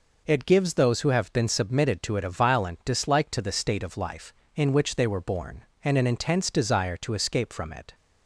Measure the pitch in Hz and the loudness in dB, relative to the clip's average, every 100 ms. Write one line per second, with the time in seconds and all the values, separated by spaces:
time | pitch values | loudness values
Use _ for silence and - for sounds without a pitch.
0 | _ _ - 147 - 185 185 - 127 117 | _ _ -2 -2 4 4 4 2 4 4
1 | 147 127 104 117 117 - 104 127 147 90 | 2 2 0 -2 0 0 0 2 0 0
2 | - 104 90 92 123 127 92 85 - 120 | -2 -4 -4 2 4 4 0 -6 -4 -4
3 | - 143 151 - 98 - - 101 90 - | 2 0 0 -4 -4 -4 -2 -4 -6 -6
4 | 87 80 - _ _ - 143 139 - - | -6 -8 -18 _ _ -2 2 2 0 0
5 | 120 98 - 92 69 - - _ 147 139 | 0 -2 -4 -6 -6 -14 -20 _ 0 2
6 | 123 120 - 175 - 170 110 110 92 87 | 2 0 0 -2 0 -2 0 0 -2 -6
7 | - 107 - 131 110 - 82 78 - _ | -6 -4 -2 -2 -4 -8 -10 -12 -18 _
8 | _ _ | _ _